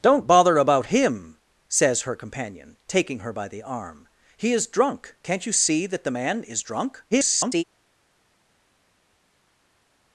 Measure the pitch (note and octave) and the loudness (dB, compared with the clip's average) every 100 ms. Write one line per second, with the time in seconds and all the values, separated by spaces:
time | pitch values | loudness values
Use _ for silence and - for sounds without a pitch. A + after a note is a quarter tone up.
0 | A#3+ C#4 B2+ F3+ F3+ D#3 C#3 C#3 A#2+ A3 | 6 4 6 6 8 6 4 2 2 0
1 | B3+ A2 E2+ - _ _ _ - D3 A#2+ | 0 -2 -10 -20 _ _ _ 0 2 0
2 | - A#2+ A2 C3 A2 F2+ C2+ _ - F#3+ | -6 -10 -10 -12 -12 -14 -20 _ -2 -2
3 | - B2+ A#2 G#2+ G2+ G#2 G#2+ B2 F2+ D2 | -2 -8 -8 -10 -10 -12 -10 -10 -10 -16
4 | - _ _ _ A3+ A#3 - F#3 C4+ - | -20 _ _ _ -2 0 -2 0 0 -2
5 | - _ - F#3 A#3 - - D#3 F#3 F3+ | -14 _ -6 -6 -2 -2 0 0 -2 -6
6 | C#3+ B2 C3+ A3 - A2 - - C4 - | -6 -4 -4 -4 -6 -10 -6 -6 -6 -10
7 | _ B3 C#4 - A3 F3 E3+ _ _ _ | _ 0 0 -2 0 -2 -4 _ _ _
8 | _ _ _ _ _ _ _ _ _ _ | _ _ _ _ _ _ _ _ _ _
9 | _ _ _ _ _ _ _ _ _ _ | _ _ _ _ _ _ _ _ _ _
10 | _ | _